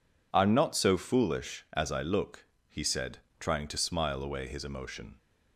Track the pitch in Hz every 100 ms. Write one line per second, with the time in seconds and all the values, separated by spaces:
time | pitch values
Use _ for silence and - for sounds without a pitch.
0 | _ _ _ 87 101 120 180 - 101 92
1 | - 127 101 65 - - _ - 73 69
2 | 73 98 - - _ _ _ - 71 71
3 | 64 - _ _ - 78 73 - - 85
4 | 78 67 69 69 65 69 71 67 62 -
5 | 55 - _ _ _